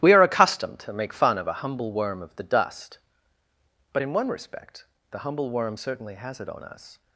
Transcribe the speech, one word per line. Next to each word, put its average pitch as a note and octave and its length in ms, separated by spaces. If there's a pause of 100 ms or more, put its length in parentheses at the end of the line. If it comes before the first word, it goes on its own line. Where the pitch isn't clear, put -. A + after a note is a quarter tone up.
We C#4+ 120
are G3+ 100
accustomed - 560
to - 140
make G#2 200
fun A#2+ 240
of F2 100
a E2 60
humble B2 400
worm G2+ 300
of D#2 120
the G2+ 80
dust - 540 (960)
but C3+ 100
in C3+ 120
one A#3+ 160
respect - 560 (260)
the - 80
humble C#3+ 300
worm A2+ 280
certainly G#2+ 400
has A#2+ 260
it F#2+ 80
on - 160
us. - 340 (160)